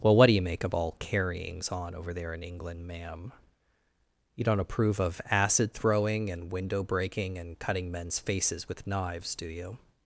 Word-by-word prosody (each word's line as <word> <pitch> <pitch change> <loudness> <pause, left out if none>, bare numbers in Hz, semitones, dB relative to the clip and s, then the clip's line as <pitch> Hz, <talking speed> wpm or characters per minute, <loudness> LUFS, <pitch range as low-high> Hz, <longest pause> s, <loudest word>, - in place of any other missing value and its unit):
"Well, 110 -1 +8
what 125 +3 +12
do 115 - +8
you 100 - +4
make 90 -1 -3
of - - -2
all 85 -1 -1
carryings 90 -1 -2
on 90 -2 -6
over 85 -1 -8
there 85 -2 -6
in 80 - -9
England, 85 0 -10
ma'am? 85 -1 -11 1.0
You 120 - -3
don't 110 -3 +3
approve 105 +3 +1
of 90 -1 -1
acid 105 +2 +5
throwing 110 -1 +2
and 85 0 -9
window 95 +2 -2
breaking 95 0 -2
and 85 0 -12
cutting 90 -3 -3
men's 85 -1 -3
faces 95 -3 0
with - - -9
knives, 90 -3 -3
do 85 - -8
you?" 85 +2 -9
90 Hz, 185 wpm, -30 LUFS, 85-100 Hz, 1.0 s, what